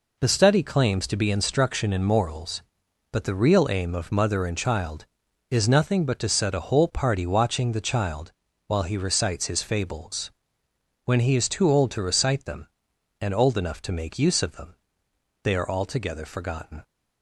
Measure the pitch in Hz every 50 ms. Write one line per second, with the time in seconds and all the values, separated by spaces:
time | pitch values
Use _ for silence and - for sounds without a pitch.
0 | _ _ _ _ - 127 - - 190 202 208 196 143 - - 139 131 107 95 95
1 | - - - 101 107 104 101 101 - - - - - 120 - - - 104 98 92
2 | 95 101 107 113 95 82 76 80 82 - - - _ _ _ _ _ _ _ _
3 | _ _ - 107 - - 98 92 110 147 190 196 151 - 98 92 90 85 85 87
4 | 82 - 107 101 107 107 101 95 92 87 85 - - 135 117 101 87 80 78 76
5 | - _ _ _ _ _ _ _ _ _ 127 117 101 113 135 147 151 - 202 190
6 | 160 131 117 _ - 110 - - 110 98 95 90 - - 127 143 165 - - -
7 | - 127 107 92 87 87 92 107 120 117 - - 127 120 113 110 104 - - 120
8 | 104 87 76 76 80 - _ _ _ _ _ _ _ _ 107 101 90 85 107 98
9 | 92 95 - - 117 101 87 82 - - 90 - - - 113 104 98 87 82 78
10 | 78 - - - - - _ _ _ _ _ _ _ _ _ _ _ _ _ _
11 | _ - 123 120 120 131 135 123 117 - - - 196 160 139 143 139 110 - 113
12 | 95 90 85 - - 131 139 139 _ - 67 - 80 _ _ _ _ _ _ _
13 | _ _ _ _ 101 101 95 104 123 139 117 101 90 85 82 - - - 92 82
14 | 80 80 - - 135 180 170 - - 85 - - - - - _ _ _ _ _
15 | _ _ _ _ _ _ _ _ _ 107 95 90 - - 95 92 98 - - 123
16 | 95 87 82 78 78 - - 95 87 90 82 80 - _ 78 76 - _ _ _
17 | _ _ _ _